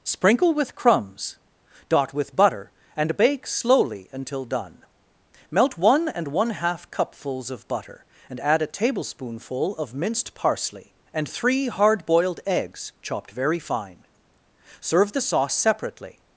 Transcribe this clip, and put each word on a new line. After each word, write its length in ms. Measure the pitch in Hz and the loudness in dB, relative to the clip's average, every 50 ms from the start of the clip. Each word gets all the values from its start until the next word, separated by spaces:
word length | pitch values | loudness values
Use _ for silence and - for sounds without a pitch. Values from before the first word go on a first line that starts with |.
| _ | _
Sprinkle 500 | - - _ - 196 233 - 359 339 302 | -8 -6 _ 4 4 4 6 4 2 2
with 220 | 294 277 - - | 2 -2 -4 -6
crumbs, 640 | - - 240 202 139 104 98 95 - - - - _ _ _ _ _ _ _ _ - _ | 2 4 4 4 4 0 -6 -12 -12 -12 -12 -12 _ _ _ _ _ _ _ _ -20 _
dot 260 | _ 160 143 139 - - | _ 2 2 2 0 -4
with 220 | 143 139 - - | -4 -6 -2 2
butter, 360 | - 202 190 127 101 101 - _ _ _ _ _ | 4 4 4 4 -2 -12 -16 _ _ _ _ _
and 200 | 156 156 156 156 | -4 -2 -2 2
bake 300 | - 214 269 285 - - | 2 2 2 2 0 -6
slowly 640 | - - - - 233 254 269 180 120 107 98 95 _ | -8 -8 -4 2 4 4 4 4 0 -4 -10 -12 _
until 340 | - 135 135 - 143 135 131 | -10 -10 -8 -6 -6 -8 -6
done. 380 | 117 131 120 98 87 82 - - _ _ _ _ _ _ _ _ _ _ - _ _ | -4 -4 -6 -6 -8 -16 -20 -20 _ _ _ _ _ _ _ _ _ _ -20 _ _
Melt 280 | 151 180 247 269 - | 2 2 2 2 0
one 320 | 165 170 214 262 311 339 311 | 2 4 4 4 4 2 -2
and 200 | - 175 165 143 | -4 -6 -6 -2
one 220 | 139 175 220 233 | 0 0 0 0
half 380 | 202 151 170 170 175 - - _ | -2 -2 -4 -4 -4 -4 -12 _
cupfuls 640 | - - 240 - - - - 143 131 131 123 117 | -2 -2 -2 -2 -4 -10 -8 -6 -6 -6 -6 -8
of 160 | 131 110 - | -10 -10 -6
butter 380 | _ 127 110 - - - - _ _ _ _ - _ | _ -6 -6 -6 -10 -18 -20 _ _ _ _ -16 _
and 100 | 127 | -12
add 240 | 123 139 143 156 160 | -4 2 2 2 2
a 40 | 156 | 2
tablespoonful 1120 | 143 - - 214 262 254 208 151 - - - 131 120 117 110 - - 131 127 151 185 208 | -4 -2 -2 -2 0 0 -2 -6 -6 -8 -8 -8 -8 -8 -10 -8 -6 -2 -2 -2 -2 -2
of 180 | - 151 110 117 | -4 -6 -6 -4
minced 400 | 139 160 214 233 - - - _ | -4 -4 -2 -2 -4 -6 -8 _
parsley, 600 | - - 147 117 - - - - 98 - _ _ _ _ _ | 0 0 0 0 0 -4 -8 -10 -12 -18 _ _ _ _ _
and 160 | - 160 151 | -6 -4 -4
three 400 | 147 - - - 247 262 269 277 | -4 -6 -2 0 0 0 0 -2
hard 380 | 254 - - 202 214 220 190 156 | -4 0 4 4 4 4 2 2
boiled 340 | - 165 165 180 185 170 - - | 2 4 4 4 2 -2 -4 -2
eggs 460 | 196 185 156 101 90 92 - - - _ _ | 0 0 0 0 -4 -8 -14 -16 -16 _ _
chopped 300 | - - - 104 - - | -8 -6 -6 -6 -6 -8
very 260 | 107 123 131 147 170 | -6 -2 0 0 0
fine. 480 | 170 - - 139 113 104 95 87 78 _ _ _ _ _ _ _ _ _ _ _ _ _ - - - | -2 -2 -4 -4 -4 -4 -8 -16 -20 _ _ _ _ _ _ _ _ _ _ _ _ _ -20 -20 -14
Serve 340 | - - 160 175 202 202 - | -6 0 2 2 2 2 0
the 80 | 277 | -4
sauce 320 | - - 175 143 135 139 - | -4 0 0 -2 0 0 -2
separately. 680 | - - 220 220 - - 110 _ - 107 92 - _ _ _ _ | 0 0 0 0 0 -4 -8 _ -10 -16 -16 -16 _ _ _ _